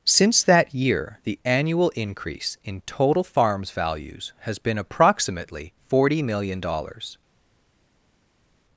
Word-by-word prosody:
Since 215 +4 +7
that 170 -5 +5
year 130 -4 -2
the 105 - -6
annual 160 +7 +2
increase 105 -4 -7
in 95 -3 -11
total 145 +6 +1
farms 100 - 0
values 80 -4 -7
has 110 -3 -7
been 115 +1 -3
approximately 85 -4 0
forty 140 +4 +2
million 100 -7 -4
dollars. - - -8
115 Hz, 110 wpm, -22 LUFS, 100-150 Hz, -, Since